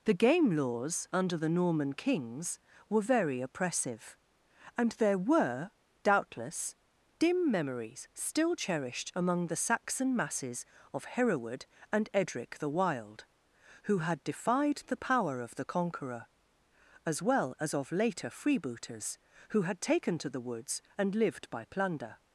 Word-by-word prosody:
The 220 - +6
game 255 - +6
laws 140 +3 -1
under 180 -1 +2
the 160 -1 0
Norman 165 -5 +2
kings 155 - -2 0.3
were 220 +1 +3
very 195 - +3
oppressive, 130 - -2 0.6
and 235 -2 +3
there 200 -4 +3
were, 310 - +2 0.3
doubtless, - - +2 0.4
dim 345 -1 +4
memories 125 - -3
still 325 +3 +2
cherished 145 - -3
among 175 -1 +1
the 165 - -3
Saxon 250 - +2
masses 130 - -2 0.3
of 140 - -6
Hereward 145 - 0 0.3
and 215 +1 +1
Edric 175 -12 -1
the 150 - -2
Wild, 140 - -1 0.6
who 205 - +3
had 170 -1 -1
defied 260 - +1
the 255 - -3
power 230 - +1
of 115 -3 -10
the 135 - -5
Conqueror, 145 -10 -4 0.8
as 165 0 -1
well 230 - +3
as 155 0 -2
of 140 -1 -2
later 215 +6 0
freebooters, 125 - -2 0.3
who 215 -2 +3
had 185 +1 -3
taken 265 - +2
to 150 - -5
the 135 -2 -6
woods 120 -2 -5
and 200 0 +1
lived 220 -1 +1
by 115 -2 -7
plunder. 155 - -3
175 Hz, 140 wpm, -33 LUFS, 135-220 Hz, 0.8 s, The